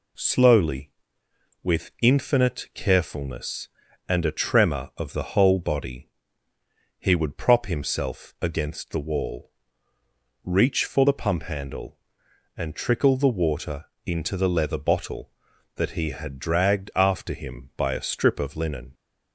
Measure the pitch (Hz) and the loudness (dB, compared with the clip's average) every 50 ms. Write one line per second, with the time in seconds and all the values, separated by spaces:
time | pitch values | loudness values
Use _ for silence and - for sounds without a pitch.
0 | _ _ _ - - - - 131 127 123 120 107 85 78 69 67 69 _ _ _ | _ _ _ -4 -4 -2 2 6 6 8 8 6 4 2 -4 -6 -10 _ _ _
1 | _ _ _ _ _ _ _ _ _ _ _ _ _ 92 85 82 - - _ _ | _ _ _ _ _ _ _ _ _ _ _ _ _ 0 0 0 0 -8 _ _
2 | - 120 139 139 - - - 131 127 123 - - - _ _ - - 98 92 90 | 2 4 4 2 0 0 2 2 2 2 0 -6 -14 _ _ -6 0 2 2 2
3 | 80 - - 73 71 67 64 - - - - - - _ _ _ _ _ _ _ | 2 -2 -6 -6 -6 -6 -8 -8 -8 -8 -8 -8 -10 _ _ _ _ _ _ _
4 | _ - 92 90 82 78 - - - - - 120 104 85 73 67 67 69 _ - | _ -2 -2 0 0 -2 -2 -2 -6 2 4 4 4 4 0 -4 -6 -10 _ -8
5 | 80 73 - 78 76 - - 104 98 95 95 95 87 85 76 73 69 65 62 64 | -8 -6 -4 -6 -6 -2 2 4 4 6 4 2 0 -2 -2 -2 -4 -6 -10 -10
6 | - _ _ _ _ _ _ _ _ _ _ _ _ _ _ _ _ _ _ _ | -14 _ _ _ _ _ _ _ _ _ _ _ _ _ _ _ _ _ _ _
7 | - 98 90 80 80 73 - - - - 123 117 - - 87 73 71 - - - | 0 2 2 2 2 -2 -4 -2 4 4 4 4 4 -4 -4 -4 -2 -4 -4 -2
8 | 71 65 64 - - - _ _ 95 85 78 82 76 73 76 - - _ - 80 | -4 -6 -6 -10 -16 -20 _ _ -4 -2 -2 -2 -4 -2 -6 -8 -12 _ -6 -6
9 | 73 78 78 71 65 60 60 64 - _ _ _ _ _ _ _ _ _ _ _ | -4 -2 -2 -2 -2 -4 -6 -10 -14 _ _ _ _ _ _ _ _ _ _ _
10 | _ _ _ _ _ _ _ _ _ 87 90 92 117 143 - - - - - 139 | _ _ _ _ _ _ _ _ _ 0 2 4 4 2 2 -4 -6 0 2 4
11 | 135 139 135 - - 107 92 78 - - 82 71 69 67 65 64 58 57 _ _ | 4 4 2 2 0 0 0 0 -2 -6 -6 -6 -6 -6 -8 -8 -10 -10 _ _
12 | _ _ _ _ _ _ _ _ _ _ _ - 87 80 78 - - - 180 - | _ _ _ _ _ _ _ _ _ _ _ -8 -6 -6 -6 -6 -2 -2 0 4
13 | - 139 135 131 139 135 113 95 85 80 73 76 - 76 73 71 - _ _ _ | 4 2 4 4 2 2 2 2 2 2 2 -2 -4 -6 -8 -8 -10 _ _ _
14 | _ 85 85 82 80 - 101 87 95 92 87 82 78 73 78 76 73 82 90 90 | _ -4 -4 -2 -2 -4 -2 0 0 2 2 2 0 0 -2 -2 2 0 0 0
15 | - - 62 57 57 _ _ _ _ _ _ _ _ _ _ - 85 - - 87 | 0 -8 -8 -10 -10 _ _ _ _ _ _ _ _ _ _ -4 -4 -2 -2 -4
16 | 80 76 71 - 76 73 67 67 - 85 82 87 92 98 101 98 95 - _ - | -2 -2 -4 -6 -8 -10 -10 -6 -4 0 2 2 4 2 2 0 -2 -6 _ 2
17 | 95 98 92 - - - - - 76 65 62 62 65 - _ - 71 67 67 - | 2 2 2 -2 -4 -8 -6 -6 -6 -10 -10 -10 -14 -18 _ -2 -2 -2 -2 -4
18 | - - - - - 123 - - 73 71 - 82 82 80 71 62 62 62 64 _ | -4 -6 -4 2 2 2 2 2 -6 -6 -4 -4 -2 -2 -4 -6 -10 -14 -20 _
19 | _ _ _ _ _ _ | _ _ _ _ _ _